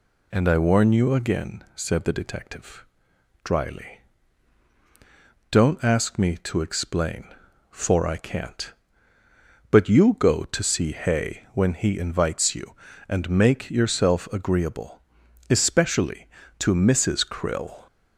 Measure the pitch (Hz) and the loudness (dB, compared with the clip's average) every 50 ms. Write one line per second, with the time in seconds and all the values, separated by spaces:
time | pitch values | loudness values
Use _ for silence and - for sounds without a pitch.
0 | _ _ _ _ _ _ - 95 90 90 82 82 82 85 92 101 107 110 113 113 | _ _ _ _ _ _ -4 0 2 4 4 4 4 4 4 4 4 4 4 4
1 | 120 131 135 131 120 117 95 90 85 - - - - _ _ - - - 85 82 | 2 2 0 0 0 -2 -2 -2 -4 -8 -12 -14 -18 _ _ -14 -6 -2 -2 -2
2 | - - - - - - - - - _ - - - - - - - _ _ _ | -2 -2 -4 -4 -8 -8 -10 -14 -12 _ -18 -18 -18 -20 -20 -20 -20 _ _ _
3 | _ _ _ _ _ _ _ _ _ - 90 78 67 - - - - - - _ | _ _ _ _ _ _ _ _ _ -2 -2 -2 -2 -6 -10 -16 -18 -20 -20 _
4 | _ _ _ _ _ _ _ _ _ _ _ _ _ _ _ _ _ _ _ _ | _ _ _ _ _ _ _ _ _ _ _ _ _ _ _ _ _ _ _ _
5 | _ _ _ _ _ _ _ _ _ _ - 110 113 135 - - - 117 117 113 | _ _ _ _ _ _ _ _ _ _ 4 4 4 4 2 0 0 0 0 0
6 | - - _ - 98 87 85 - _ - - 87 80 - - - - _ - 87 | -2 -4 _ 0 0 0 0 -4 _ -6 -4 -4 -4 -4 -6 -8 -8 _ -4 -4
7 | 82 85 82 - - - - - _ _ _ _ _ _ - - - - 95 85 | -4 -4 -6 -12 -16 -20 -20 -20 _ _ _ _ _ _ -12 -8 0 0 2 2
8 | 85 82 80 76 - - - - - - - - - - _ _ _ _ _ _ | 2 -2 -6 -6 -8 -8 -8 -8 -8 -10 -12 -14 -14 -14 _ _ _ _ _ _
9 | _ _ _ _ _ _ _ _ _ _ _ _ _ _ - 107 101 - 101 139 | _ _ _ _ _ _ _ _ _ _ _ _ _ _ 4 4 6 6 6 6
10 | 202 247 226 - - 90 76 80 78 - - - 101 - - - 85 78 76 - | 6 6 4 4 2 2 2 0 -6 -8 -8 -6 -4 -4 -2 -2 -4 -4 -6 -4
11 | - 92 82 73 - - - - - _ _ 98 95 92 85 - - 104 98 87 | -4 -2 -2 -2 -4 -8 -12 -14 -20 _ _ 0 0 0 0 0 -2 -2 -2 -2
12 | 87 85 85 90 85 80 78 - - - - - - - - _ - - - - | -4 -4 0 0 0 0 0 -2 -4 -4 -4 -6 -14 -14 -18 _ -20 -20 -20 -20
13 | - - - 95 87 90 90 92 104 120 135 - - - 110 117 117 110 - - | -8 -4 -4 -4 -2 0 2 4 4 4 4 2 -4 -6 -2 -2 0 0 0 0
14 | 104 90 90 87 - - - 98 - - 90 90 85 78 - - 57 - - _ | 2 2 2 0 -2 -8 -10 -6 -2 -2 -2 0 -2 -4 -6 -10 -14 -14 -18 _
15 | _ _ _ _ _ _ _ _ _ _ - - - - - 170 170 - - - | _ _ _ _ _ _ _ _ _ _ 0 2 2 2 2 0 0 2 0 -2
16 | 92 69 - - - _ _ - - - _ _ - 110 95 87 92 117 131 - | -2 -2 -6 -14 -18 _ _ -20 -20 -20 _ _ 0 0 2 4 4 4 4 2
17 | - - 71 - - - - - - - - - - - - - - _ _ _ | 0 -2 -2 -4 -6 -6 -6 -8 -8 -6 -6 -8 -10 -12 -14 -20 -20 _ _ _
18 | _ _ _ | _ _ _